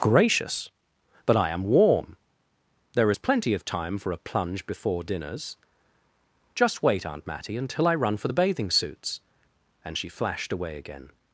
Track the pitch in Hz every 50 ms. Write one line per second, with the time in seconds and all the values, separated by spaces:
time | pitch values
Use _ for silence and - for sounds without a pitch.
0 | - 110 110 147 220 233 - - - - - - - - _ _ _ _ _ _
1 | _ _ _ - _ - 113 110 90 80 82 90 95 101 120 165 214 196 127 85
2 | - - - _ _ _ _ _ _ _ _ _ _ _ _ _ _ _ _ 120
3 | 113 104 101 - - - 277 247 - 127 104 92 - - - 87 82 85 98 101
4 | - 95 87 - _ - - 107 92 85 92 95 - - 95 - - 110 92 87
5 | 85 85 98 85 76 73 95 151 - - - _ _ _ _ _ _ _ _ _
6 | _ _ _ _ _ _ _ _ _ _ _ - 247 226 - - - 139 107 90
7 | - 85 76 73 - - 78 - - - 104 120 135 131 - - 165 170 165 156
8 | 127 104 104 104 - - 123 151 180 196 185 - 107 90 - - - 76 69 _
9 | - - - - _ _ _ _ _ _ _ _ _ _ _ _ _ 80 82 -
10 | - 87 - - 113 98 90 - - - 104 87 90 82 78 73 71 - 73 67
11 | 67 69 _ _ _ _